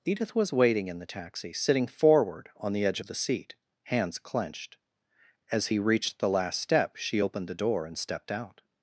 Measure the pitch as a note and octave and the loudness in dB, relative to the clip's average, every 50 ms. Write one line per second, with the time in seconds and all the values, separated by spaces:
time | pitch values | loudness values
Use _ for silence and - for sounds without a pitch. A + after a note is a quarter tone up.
0 | _ E3 G3+ G3 A3+ - - A3+ G#3+ - D3 B2+ B2+ A#2 A2+ G#2 F#2+ F#2 F2 F2 | _ -2 -2 -2 -4 -2 0 0 0 2 4 6 6 6 6 2 -2 -4 -6 -8
1 | F2+ - - G2+ E2+ F2 - - - F2 E2+ - - - C#3 C3 B2 A#2+ - - | -10 -10 -10 -12 -12 -10 -12 -12 -12 -10 -8 -2 2 2 4 2 2 -2 -2 4
2 | - D#3 D#3 D3+ A#2 F#2+ E2 D#2+ - - _ - - G#2 G2+ G#2 G2+ G2 F#2+ - | 6 8 8 8 4 2 -4 -12 -16 -20 _ -6 -4 -2 0 2 2 2 0 0
3 | G2+ - - - - - C3 - - - - _ _ _ _ _ _ - B2 A#2+ | -6 -8 -6 -6 -2 -2 -2 -4 -4 -12 -20 _ _ _ _ _ _ -2 0 0
4 | G2 F2 - - _ - - B2 G2 D2+ D#2 - - - - _ _ _ _ _ | 0 -2 -4 -10 _ -6 -4 -4 -4 -4 -8 -12 -14 -16 -18 _ _ _ _ _
5 | _ _ _ _ _ _ _ _ _ _ - A2 - - A2 G#2 G2+ A2 A2 A2 | _ _ _ _ _ _ _ _ _ _ -2 -2 0 0 0 2 4 2 2 2
6 | - - - _ - G2+ F#2+ F#2+ F#2 F2 - - - - D#3+ D3+ F#2+ - _ - | 0 -4 -4 _ 0 2 2 0 0 -2 -6 -8 -2 2 2 2 2 0 _ -8
7 | - - - G#2 G2 G2 - G#2 F2+ F2 F2+ F2 G2+ A#2 A2 F2 D#2+ D#2+ E2 - | -6 -2 0 0 0 0 -2 -6 -8 -8 -6 -2 -2 0 0 -2 -4 -6 -8 -10
8 | - - F2+ D2+ _ - G#2 G#2+ A#2+ F#2+ - - _ _ _ _ | -8 -6 -8 -8 _ -6 -6 -6 -6 -10 -16 -20 _ _ _ _